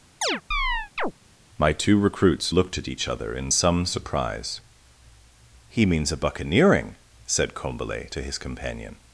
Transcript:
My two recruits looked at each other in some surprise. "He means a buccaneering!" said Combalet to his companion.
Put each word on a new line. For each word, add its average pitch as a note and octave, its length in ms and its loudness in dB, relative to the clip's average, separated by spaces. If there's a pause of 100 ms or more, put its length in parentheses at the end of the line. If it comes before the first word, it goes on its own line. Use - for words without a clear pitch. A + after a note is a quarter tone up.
(1600)
My D#2 140 4
two G2+ 260 4
recruits F#2 560 2
looked F#2 260 2
at C#2 100 -8
each B1+ 200 -6
other A1+ 260 -6
in C2+ 180 -4
some F2 360 2
surprise. A#1 720 -4 (1080)
"He A2 160 4
means D#2+ 260 2
a D#2 60 -2
buccaneering!" D#2 800 2 (280)
said - 280 0
Combalet A#1+ 580 -8
to C#2 140 -6
his C2+ 160 -8
companion. A#1+ 580 -10 (160)